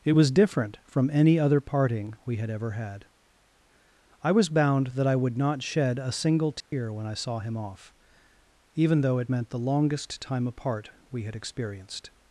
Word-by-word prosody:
It 155 - +4
was 155 -3 +7
different 130 - +3
from 135 -1 +1
any 155 +3 +6
other 145 -1 +4
parting 120 -7 -1
we 120 -3 -4
had 115 +1 -5
ever 110 +1 -5
had. 100 -2 -9 1.2
I 155 - +2
was 220 -1 +5
bound 140 -4 +2
that 135 0 +1
I 135 - +4
would 130 -2 0
not 140 0 0
shed 135 -2 0
a 130 -2 -5
single 160 +2 +1
tear 125 -4 -6
when 110 0 -8
I 110 - -7
saw 115 +2 -5
him 115 +1 -6
off, 100 -3 -12 0.8
even 160 -1 +4
though 130 -2 +2
it 125 +1 -3
meant 120 -3 -2
the 125 - -6
longest 145 +3 -1
time 125 -2 -3
apart 120 -2 -6 0.2
we 120 -3 -6
had 110 +2 -9
experienced. 100 -3 -9
130 Hz, 185 wpm, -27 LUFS, 115-145 Hz, 1.2 s, was